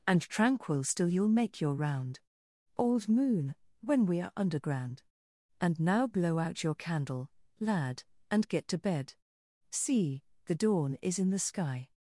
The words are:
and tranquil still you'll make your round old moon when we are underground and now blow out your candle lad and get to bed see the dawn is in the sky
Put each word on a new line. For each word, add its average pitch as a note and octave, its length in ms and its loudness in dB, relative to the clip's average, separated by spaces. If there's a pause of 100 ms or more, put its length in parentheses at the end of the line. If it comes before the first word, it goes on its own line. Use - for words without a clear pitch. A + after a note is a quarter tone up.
and F3+ 140 4
tranquil G#3+ 600 0
still F3 260 0
you'll F#3 200 2
make A3 320 0
your D3 120 0
round C#3 460 -4 (580)
old A#3+ 300 0
moon A3 480 2 (260)
when B3 240 2
we F3 140 2
are F#3 160 -6
underground C#3 680 -2 (560)
and E3+ 200 0
now G3 280 2
blow F3 320 0
out E3 240 -4
your D#3 120 0
candle C#3 540 -6 (300)
lad E3 440 -2 (260)
and G#3 180 2
get D#3+ 220 -2
to F3+ 80 -2
bed D#3+ 380 -2 (540)
see E3 540 0 (220)
the F3 100 0
dawn D#3+ 500 2
is F#3 160 -2
in F#3 120 2
the G3 80 -2
sky C3 520 -4 (120)